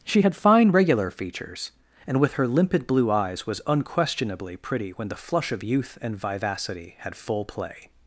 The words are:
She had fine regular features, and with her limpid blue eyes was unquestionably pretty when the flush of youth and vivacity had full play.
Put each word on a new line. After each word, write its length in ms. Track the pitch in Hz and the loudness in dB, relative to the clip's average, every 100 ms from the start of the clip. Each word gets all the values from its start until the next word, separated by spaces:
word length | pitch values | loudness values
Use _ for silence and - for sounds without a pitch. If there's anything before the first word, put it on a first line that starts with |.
She 200 | - 214 | 2 4
had 140 | 196 160 | 4 4
fine 360 | 208 233 220 | 6 8 8
regular 380 | 180 185 117 92 | 6 4 4 0
features, 640 | - 90 - 85 90 - _ _ _ - | -4 -10 -8 -12 -12 -14 _ _ _ -2
and 120 | 131 | 2
with 140 | 139 | 2
her 140 | - 123 | 2 2
limpid 400 | 135 185 175 127 | 4 2 0 2
blue 220 | 131 117 | 2 2
eyes 340 | 104 95 92 - | 2 0 -6 -8
was 160 | 104 - | -6 0
unquestionably 880 | 147 139 - 160 - 113 92 92 90 | 0 0 -2 -2 -2 -6 -6 -10 -12
pretty 360 | - 127 98 | -6 -6 -6
when 200 | 90 107 | -8 -8
the 60 | - | -8
flush 360 | - 170 - | -2 -2 -2
of 120 | 107 | -6
youth 340 | 107 135 120 - | -2 -2 -2 -8
and 140 | 117 101 | -8 -6
vivacity 800 | 104 98 104 95 - 90 87 - | -6 -4 -4 -4 -8 -10 -14 -12
had 160 | - - | -12 -12
full 300 | - 107 104 | -4 -4 -4
play. 440 | - 90 - - _ | -8 -10 -12 -20 _